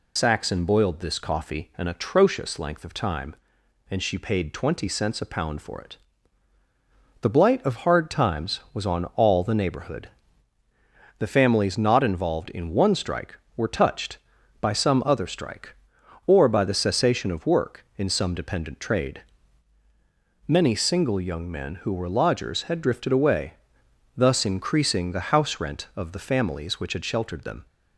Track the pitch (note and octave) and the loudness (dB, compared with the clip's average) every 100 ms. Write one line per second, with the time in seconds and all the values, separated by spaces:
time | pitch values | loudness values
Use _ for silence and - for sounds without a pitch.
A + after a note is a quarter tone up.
0 | _ - A#2+ A2 - F#2+ E2+ G#2 G2+ E2 | _ 0 2 2 0 -2 2 4 2 -2
1 | E2+ - - D#2 - D2+ - - F2 E2+ | -6 -6 -4 -4 -4 -10 -10 -6 -6 -6
2 | - F#3 G3 - - - D2+ D2+ F2 - | -8 2 2 2 -10 -8 -8 -8 -12 -6
3 | G#2 D#2 C2 - _ _ _ _ _ F#2+ | -4 -4 -8 -14 _ _ _ _ _ -6
4 | - F#2+ - F#2+ D#2 - C3+ E3+ G2 - | -4 -8 -2 -2 -2 -2 -2 -2 -4 -4
5 | G#2+ - - - D#2+ D2 - - - - | -4 -4 -8 -6 -4 -6 -10 -14 -16 -20
6 | _ _ _ _ _ _ _ _ _ _ | _ _ _ _ _ _ _ _ _ _
7 | _ _ A2+ A#2+ G#3 C4 C#3+ A#2 F3 F3 | _ _ 2 6 6 4 -2 -2 4 4
8 | D#3+ - A2+ D2+ E2 - - G#2+ G2 F2 | 4 0 2 0 -6 -8 -8 -4 -2 -2
9 | F2+ - A2 F2+ G2 A2 F#2 - - C2+ | -2 4 6 6 2 0 0 -4 -12 -12
10 | - _ _ _ _ _ _ _ _ _ | -14 _ _ _ _ _ _ _ _ _
11 | - _ G#2+ C#3 C3 A2+ G2+ F#2 G#2+ B2 | -20 _ 0 4 6 6 2 2 4 4
12 | C3 F2+ F2 D#2+ F#2 F2+ E2+ F#2 G3+ F#3+ | 4 0 -2 -4 -6 -10 -4 2 2 2
13 | - B1+ - - _ - A2+ - - - | -2 -8 -10 -18 _ -4 -4 2 0 0
14 | - - _ _ _ _ G#2+ G2+ D3+ C3 | -12 -14 _ _ _ _ -2 2 2 2
15 | B2 C#3 F2+ - - - - - _ _ | 2 0 0 -8 -12 -14 -18 -20 _ _
16 | _ - - F#3+ C3+ A2 F#2+ F#2+ G#2+ - | _ -6 4 6 8 4 2 0 0 2
17 | B2 B2 G2+ E2+ D3 E3+ - - _ - | 2 2 -2 -2 2 0 0 -12 _ -6
18 | G2 - F#2 E2+ D#2 F2 D2+ C2+ - G#2 | -4 -2 -2 -2 -4 -6 -6 -10 -4 -2
19 | C2+ - - _ _ _ _ _ _ _ | -2 -10 -20 _ _ _ _ _ _ _
20 | _ _ _ _ - E3 D3+ G#2 - F3 | _ _ _ _ 0 2 4 2 0 0
21 | C#3+ G2 F2+ E2 F2 D#2 C#2 E2+ - F2+ | 2 0 -2 -6 -6 -6 -8 -6 -4 -4
22 | F2+ G#2 E3 C#3+ A1+ - - E3+ C3+ - | -2 0 2 0 -4 -8 -6 -2 0 -2
23 | C3 C3 D3 F2+ C#2+ _ _ _ _ _ | 0 2 4 2 -2 _ _ _ _ _
24 | _ - B2+ B2+ G#2+ F#2+ - D#3 C#3+ G2 | _ 2 2 4 0 -2 0 0 2 0
25 | F2 F2+ - D3+ D3 - D#3 - - - | -2 -4 2 2 2 -4 -6 -8 -12 -10
26 | E2+ F#2 - C3 G#2 C#2 D2+ - F2+ F#2 | -8 -10 -2 0 0 -4 -8 -8 -6 -6
27 | - A2+ A2+ D#2 A#1+ A1 - _ _ | -4 -4 -4 -8 -10 -12 -16 _ _